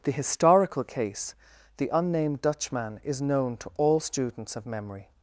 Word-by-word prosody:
The 140 - +1
historical 165 +3 +5
case 105 -4 -5 0.4
the - - -2
unnamed 160 -5 +1
Dutchman 125 -8 -2
is 140 -2 -4
known 135 -4 0
to - - -13
all 150 +1 +5
students 120 -8 -4
of 115 - -10
memory. 105 -4 -10
140 Hz, 150 wpm, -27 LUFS, 115-150 Hz, 0.4 s, historical